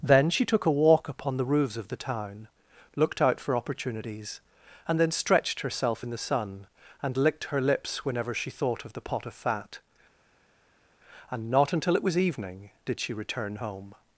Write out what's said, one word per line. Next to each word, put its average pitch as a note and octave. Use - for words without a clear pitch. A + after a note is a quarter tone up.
Then C#3
she -
took -
a E3
walk D#3
upon C#3
the B2+
roofs C3+
of G2+
the A#2
town, G#2+
looked D#3
out C3
for C3+
opportunities, A2
and E3
then D#3+
stretched -
herself B2
in A#2+
the A#2
sun, G2+
and C3
licked D3
her C#3
lips -
whenever A#2+
she -
thought B2
of A2+
the -
pot -
of A#2
fat, -
and A2+
not C#3
until E3+
it G3+
was F3
evening G2+
did A#2
she -
return G#2
home. G2+